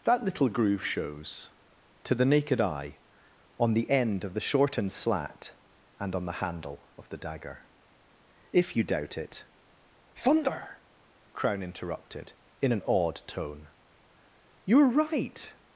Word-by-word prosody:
That 240 Hz, +1 st, +4 dB
little 175 Hz, -, +2 dB
groove 100 Hz, -3 st, +1 dB
shows, 75 Hz, +1 st, -4 dB, 0.5 s
to 130 Hz, -, +2 dB
the 125 Hz, +1 st, +4 dB
naked 145 Hz, -1 st, +4 dB
eye, 70 Hz, -7 st, -2 dB, 0.6 s
on 115 Hz, -1 st, +4 dB
the 115 Hz, +1 st, +1 dB
end 115 Hz, -9 st, +2 dB
of 95 Hz, -3 st, -6 dB
the 110 Hz, -, -2 dB
shortened 140 Hz, -5 st, +2 dB
slat -, -, 0 dB, 0.4 s
and 95 Hz, -2 st, -4 dB
on 90 Hz, -1 st, -3 dB
the 85 Hz, 0 st, -6 dB
handle 85 Hz, -6 st, -7 dB
of -, -, -18 dB
the -, -, -9 dB
dagger. 80 Hz, 0 st, -11 dB, 0.8 s
If 180 Hz, 0 st, +3 dB
you -, -, +3 dB
doubt -, -, -2 dB
it" -, -, -4 dB, 0.7 s
"Thunder!" 290 Hz, +1 st, +1 dB, 0.5 s
Crown 100 Hz, -1 st, -1 dB
interrupted, 90 Hz, -1 st, -9 dB, 0.3 s
in 135 Hz, -, +3 dB
an 110 Hz, -4 st, +1 dB
awed 85 Hz, -4 st, +2 dB
tone. 75 Hz, +1 st, -8 dB, 1.0 s
"You're 265 Hz, +6 st, +8 dB
right!" 305 Hz, +5 st, +1 dB
110 Hz, 135 wpm, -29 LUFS, 90-145 Hz, 1.0 s, You're